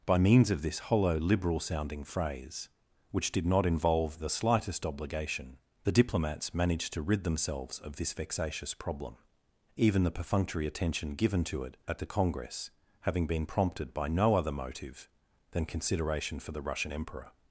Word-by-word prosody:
By 95 Hz, -2 st, +4 dB
means 110 Hz, +5 st, +9 dB
of 95 Hz, -7 st, 0 dB
this 80 Hz, -, -2 dB
hollow, 95 Hz, -8 st, +3 dB
liberal 85 Hz, -1 st, +2 dB
sounding 75 Hz, -3 st, -4 dB
phrase, 70 Hz, -5 st, -5 dB, 0.4 s
which -, -, 0 dB
did -, -, 0 dB
not 95 Hz, +1 st, +4 dB
involve 80 Hz, -1 st, +2 dB
the 80 Hz, -1 st, -4 dB
slightest 110 Hz, -8 st, +2 dB
obligation, 75 Hz, -3 st, -5 dB, 0.3 s
the -, -, +2 dB
diplomats 85 Hz, -14 st, +2 dB
managed 85 Hz, -1 st, 0 dB
to 85 Hz, -, -3 dB
rid 100 Hz, +3 st, +1 dB
themselves 80 Hz, -6 st, -2 dB
of 75 Hz, -1 st, -11 dB
this -, -, -2 dB
vexatious -, -, -3 dB
problem, -, -, -7 dB, 0.6 s
even 100 Hz, -5 st, +5 dB
the 85 Hz, -, +2 dB
perfunctory 85 Hz, -2 st, -1 dB
attention 80 Hz, -2 st, -2 dB
given 100 Hz, -2 st, +2 dB
to 70 Hz, -4 st, -4 dB
it 65 Hz, -, -13 dB
at -, -, -3 dB
the -, -, -6 dB
Congress 85 Hz, -11 st, -2 dB, 0.3 s
having 85 Hz, -3 st, 0 dB
been 80 Hz, -1 st, -1 dB
prompted 95 Hz, -3 st, -1 dB
by 75 Hz, -1 st, -2 dB
no 105 Hz, +7 st, +5 dB
other 80 Hz, -5 st, +2 dB
motive 65 Hz, -3 st, -9 dB, 0.4 s
than 85 Hz, -2 st, -1 dB
consideration 80 Hz, -2 st, -2 dB
for -, -, -10 dB
the -, -, -6 dB
Russian 75 Hz, -, -3 dB
Emperor. 75 Hz, +2 st, -8 dB
80 Hz, 165 wpm, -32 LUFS, 75-95 Hz, 0.6 s, means